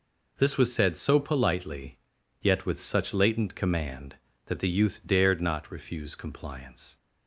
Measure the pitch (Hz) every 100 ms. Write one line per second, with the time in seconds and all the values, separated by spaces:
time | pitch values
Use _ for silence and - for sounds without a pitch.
0 | _ _ _ - 139 - 123 - 98 82
1 | - 147 143 147 101 90 78 71 67 -
2 | _ _ _ _ 98 92 - 82 - 101
3 | - 98 104 113 101 - 95 85 76 65
4 | 69 - _ _ _ 82 95 90 104 -
5 | - 95 95 87 87 78 - 85 - 82
6 | 73 - 76 71 73 67 65 - - -
7 | _ _